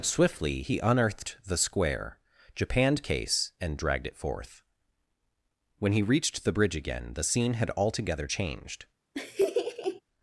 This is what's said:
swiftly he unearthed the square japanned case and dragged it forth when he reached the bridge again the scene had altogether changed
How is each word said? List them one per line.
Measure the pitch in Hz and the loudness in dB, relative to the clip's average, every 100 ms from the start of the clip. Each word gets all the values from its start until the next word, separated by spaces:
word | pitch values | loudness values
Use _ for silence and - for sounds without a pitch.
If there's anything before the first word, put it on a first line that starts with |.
swiftly | - - 175 - 76 67 | 0 4 2 2 -2 -2
he | 67 92 | -2 0
unearthed | 107 127 110 - - - | 4 4 4 0 -12 -12
the | 98 90 | -4 0
square | - 101 80 62 52 - _ _ - | 0 2 2 0 -6 -14 _ _ -16
japanned | - 104 127 135 147 | -6 0 4 4 2
case | - 67 53 - - _ | 0 -2 0 -2 -2 _
and | 87 73 | -4 -2
dragged | 76 67 64 | -2 -2 -4
it | - | -6
forth | 73 50 - - _ _ _ _ _ _ _ _ _ _ _ _ | -6 -6 -10 -18 _ _ _ _ _ _ _ _ _ _ _ _
when | 101 | 2
he | 107 | 4
reached | 101 147 - - | 4 2 2 -2
the | - | -2
bridge | 92 101 80 | 2 2 2
again | 69 62 58 | -4 -6 -6
the | 62 | -4
scene | 85 120 120 | -2 2 2
had | 117 120 - | 0 -2 0
altogether | 104 - 95 76 | 0 0 -4 -4
changed | 73 - 92 55 - - - _ _ - - - 392 494 480 - 381 349 _ _ | -4 -4 -4 -6 -12 -16 -16 _ _ -12 -10 0 0 2 -2 -6 -6 -8 _ _